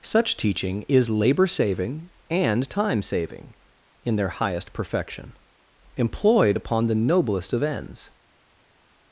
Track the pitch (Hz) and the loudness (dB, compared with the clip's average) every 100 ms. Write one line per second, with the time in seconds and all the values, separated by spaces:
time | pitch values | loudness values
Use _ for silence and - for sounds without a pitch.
0 | - 220 233 - 107 95 92 98 - 135 | 2 0 2 -2 -2 -2 -4 -4 2 2
1 | 113 107 110 151 185 - 107 95 95 151 | 4 2 2 4 2 2 0 0 -2 -6
2 | 170 _ _ 175 143 107 135 202 214 120 | -12 _ _ 0 2 2 0 -2 0 0
3 | - 95 82 - - - _ _ _ _ | 0 -2 -4 -8 -18 -20 _ _ _ _
4 | - 107 95 - 107 90 - - 101 98 | -2 0 0 -2 -2 -2 -6 -8 -4 -4
5 | - - - - _ _ _ _ - - | -4 -12 -16 -20 _ _ _ _ -14 -4
6 | 117 - 208 233 110 101 - 113 113 110 | -4 2 2 6 4 2 0 0 2 2
7 | 120 180 123 95 - 120 147 113 67 - | 2 2 2 -2 -2 -2 -2 -4 -10 -14
8 | - _ _ _ _ _ _ _ _ _ | -18 _ _ _ _ _ _ _ _ _
9 | _ | _